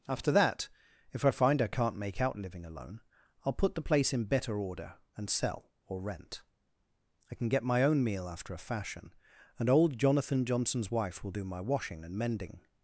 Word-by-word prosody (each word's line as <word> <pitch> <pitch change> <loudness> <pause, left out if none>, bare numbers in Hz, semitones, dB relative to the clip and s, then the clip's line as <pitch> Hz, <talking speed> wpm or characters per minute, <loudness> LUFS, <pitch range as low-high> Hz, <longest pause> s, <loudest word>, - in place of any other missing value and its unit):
After - - 0
that, - - +4 0.4
if - - -7
I 140 - +8
find 135 +2 +4
I 120 - +3
can't 115 0 -1
make 100 +3 -7
out 130 -3 +1
living 95 -3 -10
alone, 80 - -13 0.4
I'll 135 - +1
put 195 - +1
the 165 - -3
place 150 -4 +3
in 120 -3 0
better 115 -2 0
order 95 -3 -7 0.2
and 105 -1 -8
sell - - -1
or 95 -1 -7
rent. 95 -3 -9 0.9
I - - -8
can 115 - -2
get 135 0 +2
my 125 0 +3
own 145 -1 +5
meal 100 -6 -2
after 85 0 -9
a - - -9
fashion, - - -7 0.4
and 120 - 0
old 150 0 +6
Jonathan 135 0 +3
Johnson's 120 -3 0
wife 100 -6 -2
will 100 - -6
do 100 0 -6
my 90 -1 -7
washing 95 - -3
and 90 +5 -9
mending. 110 -6 -4
115 Hz, 195 wpm, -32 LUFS, 95-130 Hz, 0.9 s, I